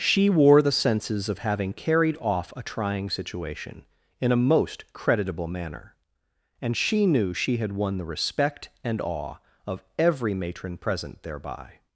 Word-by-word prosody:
She 200 0 +5
wore 145 -3 +9
the 145 - +3
senses 110 -4 +1
of 105 - -2
having 105 -3 -2
carried 160 +2 +2
off 90 - -2
a - - -8
trying 100 -1 -4
situation 85 -4 -7 0.3
in 125 - +2
a - - +5
most 130 +6 +2
creditable 90 -4 0
manner, 85 -2 -9 0.6
and 120 0 -2
she 215 - +3
knew 110 - +2
she 120 +8 0
had 105 -3 -3
won 100 -1 -2
the - - -6
respect 140 - -2
and 115 -3 -2
awe 85 -5 -5 0.3
of 95 0 -6 0.2
every 140 -11 +2
matron 90 -1 -7
present - - -5
thereby. - - -11
105 Hz, 155 wpm, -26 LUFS, 95-140 Hz, 0.6 s, wore